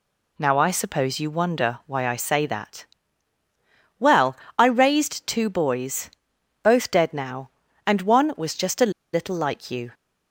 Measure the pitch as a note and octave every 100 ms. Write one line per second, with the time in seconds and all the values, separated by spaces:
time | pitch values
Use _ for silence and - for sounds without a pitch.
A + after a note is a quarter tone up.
0 | _ _ _ - D3 C#3 E3 F#3 G#3+ D3+
1 | C3 - D3+ D#3 F3 D3+ A#2 A#2+ - C3+
2 | B2 A#2+ - D3 D3+ G#2 - - - _
3 | _ _ _ _ _ _ _ _ _ _
4 | C4+ A3 C3 - - - B3 A#3+ C4+ D4
5 | D4 - - - A3 F#3 D3 B2 C3 -
6 | - _ _ _ _ _ G#3+ B3 - F3+
7 | D#3+ D3 C3 B2+ C3 _ _ _ - G#3
8 | F#3 A#3+ D4+ C#4 D#3+ - F#3 - A#3 -
9 | _ E3+ - F3+ D3 B2 - B2 A#2+ -
10 | _ _ _